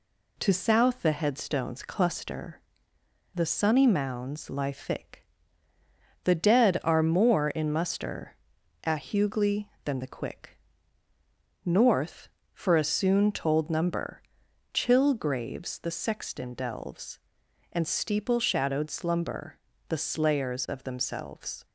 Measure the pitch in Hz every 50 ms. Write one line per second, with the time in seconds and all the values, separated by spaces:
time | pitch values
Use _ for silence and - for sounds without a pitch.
0 | _ _ _ _ _ _ _ _ - - 180 - - - 220 226 240 254 240 -
1 | - 160 151 - 165 147 135 - - - - 135 123 117 123 - - - - -
2 | 185 170 - - - - 135 131 - - 156 - _ _ _ _ _ _ _ _
3 | _ _ _ _ _ _ _ 175 165 - - - 202 202 233 262 269 247 196 151
4 | 135 135 127 120 123 131 147 - - - 143 139 139 139 139 - - - 156 -
5 | _ _ - - _ _ _ _ _ _ _ _ _ _ _ _ _ _ _ _
6 | _ _ _ _ _ 180 180 160 - - 240 254 240 196 151 - - - 160 160
7 | 160 160 165 180 220 247 214 156 147 151 - 156 156 151 151 156 175 - - -
8 | - 117 - - - - - _ _ _ _ _ _ _ _ _ - 160 156 147
9 | - - - 202 208 202 208 220 208 202 202 214 208 _ _ _ _ 151 135 131
10 | 131 - - - 147 - - _ - - _ _ _ _ _ _ _ _ _ _
11 | _ _ _ _ _ _ _ _ _ _ _ _ _ 180 170 190 240 254 180 131
12 | 147 - - - - - _ _ _ _ _ - - 196 170 160 151 - - -
13 | - 185 196 196 208 208 202 - - 160 156 160 151 156 160 156 170 180 - 95
14 | - - - - _ _ _ _ _ _ _ _ _ _ - - - - 247 262
15 | 277 285 269 214 - 147 139 123 117 - 139 - 180 - - - - 165 - -
16 | - - 214 - - - - - 131 123 123 - 131 123 110 - - - - -
17 | - - - _ _ _ _ _ _ _ _ _ _ _ _ 170 165 - - -
18 | - - 208 208 208 - 240 240 226 - - 156 135 139 135 143 151 151 - -
19 | - 170 170 170 165 - 117 - - - - _ _ _ _ _ _ _ 165 147
20 | - - - 175 156 156 151 143 135 127 123 127 - - 131 131 - 131 127 127
21 | - - 117 110 95 - - - - - - - - _